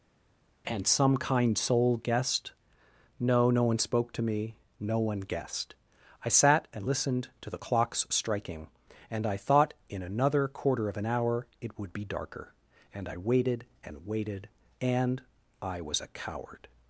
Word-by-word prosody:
And 105 -5 -4
some 135 -1 +6
kind 120 -3 +1
soul 120 0 +3
guessed?"" 120 +2 0 0.7
No, 120 0 +4
no; 120 0 +4
one 115 -1 +2
spoke 120 +1 +1
to - - -3
me, 110 0 -3 0.2
no 110 +2 -1
one 110 -3 -1
guessed. 95 - -6 0.5
I - - -2
sat 145 +2 +7
and 105 +2 -7
listened 130 -2 -1
to - - -10
the - - -7
clocks - - +1
striking, 85 -8 -2 0.4
and 110 0 -3
I 100 -2 -1
thought 145 +9 +4 0.2
in 100 -2 -7
another 135 +9 +1
quarter 130 -5 -1
of 100 - -5
an 105 +1 -4
hour 120 +1 0
it 115 -3 -10
would 100 -5 -9
be 105 - -7
darker, - - -9 0.4
and 100 -2 -8
I - - -8
waited 120 +4 +1 0.2
and 75 +3 -14
waited, 105 -1 -5 0.3
and, 125 0 0 0.4
I 90 -2 -5
was 75 -2 -1
a - - -11
coward. - - -11
115 Hz, 160 wpm, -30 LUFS, 105-125 Hz, 0.7 s, sat